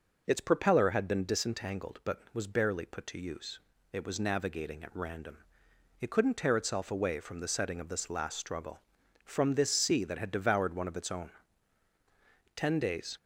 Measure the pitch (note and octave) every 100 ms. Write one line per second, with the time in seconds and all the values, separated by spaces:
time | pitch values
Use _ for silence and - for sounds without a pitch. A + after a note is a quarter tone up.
0 | _ _ - C3+ - E3+ G3+ E3 G2 G2+
1 | F#2+ G2+ F#2 G#2+ A#2+ A2+ F#2+ G2 - -
2 | - - - A#2 G2+ G#2+ G#2+ F2+ E2 -
3 | - - F2+ D2+ - - _ _ _ F#2+
4 | E2 F#2+ G#2 G2 F#2+ D#2+ D#2 D2+ - F2+
5 | E2+ E2 D#2 D2 - _ _ _ _ _
6 | B2 - C4 A#3+ C#3+ A2+ - G2+ - G2
7 | G2 D2+ - F2 F2 - F#2 F2 E2 F2+
8 | - E2+ D#2 - - E2 E2 D#2 _ _
9 | _ _ - - C#3 C#3 C#3 - - D#3
10 | F2+ F2 G#2 G2+ G2+ G2+ F#2 F2 F2+ E2+
11 | - F2+ E2+ - _ _ _ _ _ _
12 | _ _ _ _ _ - D3+ D#3+ G#2 E2+
13 | - -